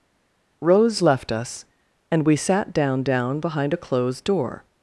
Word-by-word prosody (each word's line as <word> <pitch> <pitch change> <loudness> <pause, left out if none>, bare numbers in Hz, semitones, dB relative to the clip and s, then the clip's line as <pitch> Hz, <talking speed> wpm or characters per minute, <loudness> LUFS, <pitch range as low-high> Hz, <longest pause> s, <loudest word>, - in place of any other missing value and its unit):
Rose 200 +5 +4
left 140 -7 +3
us, 115 +2 -6 0.4
and 160 -2 +1
we 155 -1 +5
sat 190 +8 0
down 135 -4 0
down 130 +2 -1
behind 155 -2 -2
a - - -1
closed 130 -4 -3
door. 200 +5 -2
145 Hz, 150 wpm, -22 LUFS, 130-170 Hz, 0.4 s, we